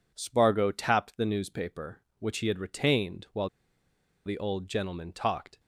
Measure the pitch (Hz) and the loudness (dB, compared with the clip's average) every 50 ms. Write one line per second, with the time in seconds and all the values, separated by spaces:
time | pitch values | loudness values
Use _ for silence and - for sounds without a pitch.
0 | _ _ _ - - - - 120 117 110 101 107 101 101 98 - - - 117 107 | _ _ _ -12 -12 -2 4 6 6 6 6 4 2 0 0 -2 2 4 4 4
1 | - - _ - 113 107 104 101 95 - _ - 87 87 _ 82 76 78 - _ | 2 0 _ -4 -2 0 0 -2 -2 -4 _ -8 -8 -8 _ -10 -12 -12 -14 _
2 | _ _ _ _ 107 110 - - 117 110 104 92 95 - - - - 147 143 120 | _ _ _ _ -6 -4 -4 -2 -2 -2 -2 -2 -4 -10 -6 0 2 4 4 4
3 | 101 87 87 - - _ _ 107 98 95 _ _ _ _ _ _ _ _ _ _ | 2 -2 -6 -12 -16 _ _ -4 -4 -4 _ _ _ _ _ _ _ _ _ _
4 | _ _ _ _ _ 101 101 - 104 104 98 95 92 92 - 107 98 95 87 85 | _ _ _ _ _ -6 -6 -4 -2 -2 -2 -2 -4 -4 -4 -2 -2 -2 -6 -8
5 | 82 85 87 - - 113 92 - - - - _ _ | -10 -10 -10 -2 0 0 0 -2 -8 -16 -20 _ _